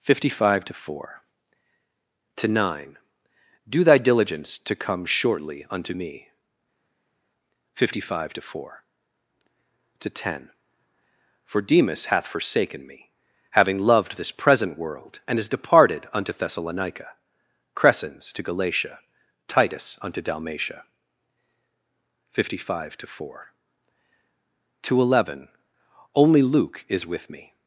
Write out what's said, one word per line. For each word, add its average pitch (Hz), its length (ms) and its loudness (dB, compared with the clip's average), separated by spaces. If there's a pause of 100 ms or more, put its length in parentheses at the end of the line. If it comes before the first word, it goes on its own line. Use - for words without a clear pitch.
Fifty - 360 0
five 101 280 2
to - 80 -14
four - 480 -14 (1120)
to - 120 -4
nine 85 500 -2 (720)
Do 147 140 0
thy 151 160 8
diligence 113 580 0
to - 180 -6
come 90 300 -4
shortly 76 640 -2
unto 90 240 -6
me: 85 380 -10 (1500)
fifty 117 320 -2
five 80 280 -6
to 78 60 -8
four - 440 -14 (1120)
to - 100 -8
ten 76 420 -8 (960)
For - 160 -4
Demas 104 440 2
hath 95 240 0
forsaken - 580 -4
me, - 240 -20 (400)
having 98 300 4
loved 110 360 4
this - 140 -6
present 107 480 0
world, 78 480 -10
and 120 100 -2
is 107 120 -4
departed 127 640 4
unto 101 180 -4
Thessalonica; 87 800 -6 (680)
Crescens - 560 2
to - 100 -8
Galatia, 90 600 -4 (480)
Titus - 520 -2
unto 87 200 -8
Dalmatia. 80 640 -8 (1500)
Fifty - 360 -4
five 80 320 -8
to - 80 -16
four - 460 -16 (1300)
to 127 180 2
eleven 98 480 2 (640)
Only 147 260 8
Luke 131 460 2
is 90 180 -2
with 85 240 -8
me. 71 260 -18 (120)